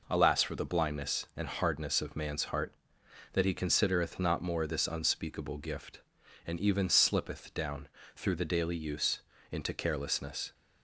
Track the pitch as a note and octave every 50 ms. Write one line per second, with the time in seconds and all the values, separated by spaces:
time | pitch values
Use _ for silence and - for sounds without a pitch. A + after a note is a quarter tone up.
0 | _ - F2 F2+ F2 D#2+ D#2 - - - E2 - E2 C#2+ - E2+ D#2+ D2+ D2 C#2+
1 | C#2+ - - - - - _ - E2 - - - F#2 E2+ D#2 D2 D2+ D2 - -
2 | D#2 C#2+ - D#2 D#2 D2 D2 D2+ - - - D2+ D2+ - - _ _ _ _ _
3 | _ - - - - - - F#2+ F#2 G2 F2 - F#2 F2+ - - G#2+ F#2 F#2 F2
4 | E2+ - - - F#2 F2 E2+ - F2 F2+ E2+ E2 D#2+ D2+ E2 D#2 - - E2 E2
5 | D#2 - - - E2 D#2 - E2 D2 C#2 C#2+ D2 D2 D#2+ D2 C#2+ - - - -
6 | _ _ _ _ _ - - - - - E2+ - - G#2 F#2 G2+ F#2 F#2 - -
7 | - - G#2 F#2 - - D#2 - - - _ - D#2 D2 D2 C#2+ C#2+ - _ -
8 | - - _ - - G2+ F2+ E2 F2 D2+ F2 E2+ E2 E2+ F2 E2 D#2 D2+ D2 C#2
9 | - - - - _ _ _ - - - - D#2+ - - - - - E2+ D2+ C#2+
10 | C#2+ C#2 - - D2 C#2 - - - - _ _ _ _ _ _